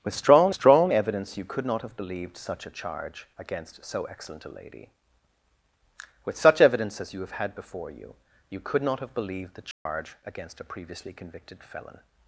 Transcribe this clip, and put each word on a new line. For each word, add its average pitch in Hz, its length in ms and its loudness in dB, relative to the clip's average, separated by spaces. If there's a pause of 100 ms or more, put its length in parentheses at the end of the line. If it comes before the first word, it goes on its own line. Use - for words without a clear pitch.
With 101 120 -6
strong 170 400 8
strong 160 420 8
evidence 101 440 0
you 98 80 -6
could 127 200 -6
not 113 160 -2
have 113 160 -14
believed 90 400 -8
such - 280 -10
a 80 60 -14
charge 78 560 -10 (100)
against - 480 -10
so 95 200 -6
excellent - 400 -14
a 67 80 -12
lady. 50 360 -18 (1400)
With 101 120 -6
such 156 240 8
evidence 113 400 6
as - 120 -10
you 95 80 -10
have 92 200 -10
had 101 160 -6
before 82 340 -12
you, 57 240 -18 (340)
you 95 120 -10
could 139 220 -2
not 135 180 -2
have 131 120 -12
believed 95 420 -6
the - 60 -14
charge - 540 -8 (100)
against 113 360 -14
a - 40 -12
previously 90 480 -12
convicted 87 480 -16
felon. - 380 -16 (300)